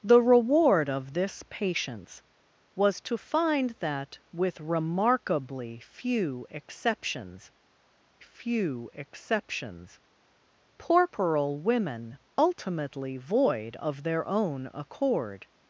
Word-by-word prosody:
The 240 +4 +9
reward 245 - +6
of 135 +1 -5
this 185 +3 -3
patience 145 - -4 0.5
was 200 0 +2
to 235 - -3
find 305 -3 +1
that, 145 -4 -5
with 180 -1 -2
remarkably 160 - 0
few 175 - -3
exceptions 145 - -5 0.7
few 175 - -4
exceptions, 140 - -6 0.8
puerperal 170 - +2
women 145 - -1 0.2
ultimately 150 - -1
void 130 - +1
of 145 -2 -5
their 165 -1 -1
own 165 -11 -1
accord. 145 - -3
165 Hz, 90 wpm, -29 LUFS, -, 0.8 s, The